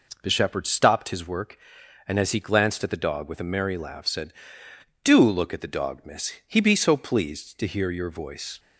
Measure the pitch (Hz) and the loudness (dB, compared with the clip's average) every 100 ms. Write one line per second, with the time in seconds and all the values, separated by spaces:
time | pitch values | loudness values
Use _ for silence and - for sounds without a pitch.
0 | _ - 98 - 98 95 - - 113 110 | _ -10 -4 0 0 0 -4 4 6 6
1 | - 90 85 90 104 - - - - - | 4 -10 -6 -8 -8 -14 -20 -20 -20 -16
2 | - 101 95 110 - 107 107 - 98 87 | -2 0 2 -2 2 4 4 0 -6 -2
3 | 82 73 76 80 87 95 98 90 76 71 | -2 -4 -8 -8 -4 -2 -2 -4 -8 -8
4 | - - 78 - - - - - _ _ | -6 -6 -10 -16 -20 -20 -20 -20 _ _
5 | - 285 120 90 85 - 73 78 69 67 | 4 6 6 4 -4 -6 -6 -4 -4 -6
6 | - 73 - - _ 220 208 208 - 147 | -16 -12 -12 -12 _ 0 2 2 2 2
7 | - 120 76 76 - - 101 101 92 90 | 2 0 0 -8 -16 -8 -4 -2 -4 -4
8 | 90 82 73 - - - _ | -6 -8 -12 -12 -14 -16 _